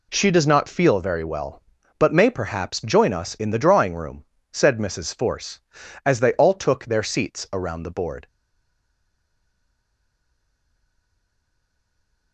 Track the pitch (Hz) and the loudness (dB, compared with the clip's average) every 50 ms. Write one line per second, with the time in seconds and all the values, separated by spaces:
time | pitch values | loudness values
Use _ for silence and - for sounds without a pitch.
0 | _ _ - - - 202 175 175 147 147 147 143 - - - - 175 160 110 95 | _ _ -4 0 2 4 4 4 4 4 2 2 2 -2 -2 2 2 4 4 2
1 | 85 95 87 82 80 80 78 73 71 71 - - _ _ _ _ _ _ _ _ | 0 -4 -4 -4 -4 -6 -6 -8 -8 -10 -12 -16 _ _ _ _ _ _ _ _
2 | 156 151 151 170 208 254 - - 110 - - 98 90 - - - - 113 - 202 | 2 4 6 4 4 4 2 -2 -8 -6 -4 -6 -6 -6 -8 -10 -6 2 2 2
3 | 233 156 98 82 82 - - - 110 107 104 113 131 170 196 185 120 92 85 82 | 2 2 0 -4 -6 -8 -8 -6 -4 -4 -2 0 2 4 4 4 2 0 -4 -8
4 | 80 71 67 73 - _ _ _ _ _ - - - 151 127 110 107 95 - 101 | -10 -10 -12 -16 -20 _ _ _ _ _ -2 2 2 2 2 2 -4 -6 -6 -8
5 | 82 - - - 131 101 76 - - - - _ _ _ _ - - - - - | -10 -10 -6 -4 -2 -2 -2 -4 -10 -16 -16 _ _ _ _ -20 -20 -20 -20 -4
6 | _ 139 135 107 127 120 - - 139 180 190 196 - 151 131 - - 113 113 110 | _ 0 0 4 2 2 4 4 4 4 4 2 0 0 0 0 -2 -2 -2 -2
7 | 107 - - - 107 - _ - - - - 95 90 85 82 85 82 85 85 - | -2 -2 -4 -4 -4 -6 _ -14 -12 -8 -6 -6 -6 -6 -8 -8 -10 -8 -6 -6
8 | 90 80 69 65 - _ _ _ _ _ _ _ _ _ _ _ _ _ _ _ | -6 -6 -8 -12 -16 _ _ _ _ _ _ _ _ _ _ _ _ _ _ _
9 | _ _ _ _ _ _ _ _ _ _ _ _ _ _ _ _ _ _ _ _ | _ _ _ _ _ _ _ _ _ _ _ _ _ _ _ _ _ _ _ _
10 | _ _ _ _ _ _ _ _ _ _ _ _ _ _ _ _ _ _ _ _ | _ _ _ _ _ _ _ _ _ _ _ _ _ _ _ _ _ _ _ _
11 | _ _ _ _ _ _ _ _ _ _ _ _ _ _ _ _ _ _ _ _ | _ _ _ _ _ _ _ _ _ _ _ _ _ _ _ _ _ _ _ _
12 | _ _ _ _ _ _ | _ _ _ _ _ _